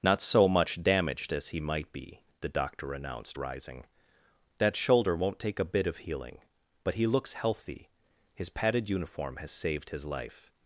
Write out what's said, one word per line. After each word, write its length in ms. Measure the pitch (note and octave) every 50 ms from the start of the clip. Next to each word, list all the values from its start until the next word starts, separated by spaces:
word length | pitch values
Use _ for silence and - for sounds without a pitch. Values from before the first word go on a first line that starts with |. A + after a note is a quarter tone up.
| -
"Not 180 | F#2+ G2 -
so 260 | - - - A#2 G2
much 340 | F#2+ F#2+ F2 E2 - - F2
damaged 500 | E2+ F#2+ F#2+ F#2+ F2 D2 C2+ - - -
as 180 | D#2 D2 - -
he 100 | - E2
might 320 | D2+ D2+ D#2 D#2 - _ -
be," 280 | C2+ C2+ - - - _ _ _ _
the 80 | - D2+
doctor 440 | - D2 C#2 C#2 - - - C#2 C#2
announced, 460 | C#2 C#2 C2+ B1 A#1 G#1+ - -
rising. 500 | C#2 C2+ C2 C2 C2+ - - B1 B1+ - _ _ _ _ _ _ _ _ _ _ _ _ _ _ _
"That 180 | G#2+ G#2 -
shoulder 380 | - - - B2+ A#2+ G#2+ G2 E2+
won't 240 | E2 F2+ G2 F#2+ _
take 200 | - G#2+ G2+ -
a 60 | F#2+
bit 220 | E2+ - G2+ F#2
of 120 | F2+ E2 -
healing, 400 | - E2 D#2 C#2 B1 A#1+ - - _ _ _ _ _ _ _ _
but 120 | _ F#2+ F2
he 120 | G#2+ A2+
looks 260 | A2+ A#2 C3+ - -
healthy. 560 | - - - A2+ G#2 - - - C#2 - - _ _ _ _ _ _ _ _ _ _
His 140 | - F2+ -
padded 400 | _ - - A2 A2+ B2 A2 G2+
uniform 480 | G2 F#2 E2 - - - D2 C#2 C2
has 140 | C2 D2+ D2
saved 380 | - - - E2+ D2+ D2 - -
his 160 | - D2 C#2+
life. 460 | D2 C#2+ C2+ A#1+ A1+ - - - _ _ _ _